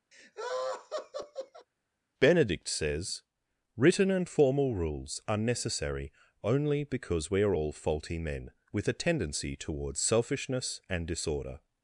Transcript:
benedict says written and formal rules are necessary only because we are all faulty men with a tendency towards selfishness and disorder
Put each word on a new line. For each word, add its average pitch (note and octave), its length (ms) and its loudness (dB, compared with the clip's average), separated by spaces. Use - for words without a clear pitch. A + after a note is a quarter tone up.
benedict C3 480 6
says D#2 560 -4
written F#3+ 340 4
and F#3 160 0
formal C3+ 480 4
rules D2+ 520 -4
are G#2+ 100 2
necessary D#2+ 760 -2
only C#3+ 400 2
because F2 440 -2
we G2 140 4
are G2+ 120 4
all D2+ 200 0
faulty D#2 460 -4
men C#2+ 320 -6
with G#2 160 0
a B2 40 2
tendency D#2+ 640 -2
towards C#2+ 440 -6
selfishness B2 800 0
and E2+ 160 -2
disorder C#2+ 540 -4